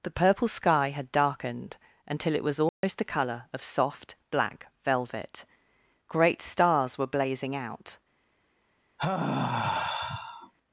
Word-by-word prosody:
The 180 - -7
purple 195 +7 +5
sky 155 -9 +3
had 140 -2 -8
darkened 140 -4 0 0.3
until 150 +2 -1
it - - -1
was 150 0 -1
almost 170 +4 0
the 225 - -2
color 125 -8 -2
of - - -7
soft, - - -1 0.2
black - - -2
velvet. 125 -3 -2 0.6
Great 165 +1 +4
stars 155 -8 +4
were 135 - 0
blazing 135 0 -2
out. 125 -5 -9
145 Hz, 110 wpm, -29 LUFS, 130-165 Hz, 0.6 s, purple